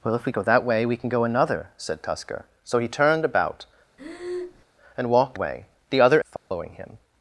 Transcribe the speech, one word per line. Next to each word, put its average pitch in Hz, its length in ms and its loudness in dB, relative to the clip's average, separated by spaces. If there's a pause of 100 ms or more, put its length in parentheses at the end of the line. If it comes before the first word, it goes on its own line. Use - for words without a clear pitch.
"Well, 113 120 0
if 120 100 -6
we 131 60 -2
go 110 120 -4
that 110 200 4
way 117 220 0
we 120 120 -2
can 123 120 -6
go 117 140 0
another," 117 560 0
said - 240 -8
Tusker. - 420 -8 (180)
So - 140 -2
he 120 100 0
turned 156 380 2
about, 92 400 -2 (1300)
and 123 120 -4
walked 123 300 2
way, 78 340 -6 (220)
the 135 100 0
other 127 300 8
following 85 440 -8
him. 95 260 -18 (220)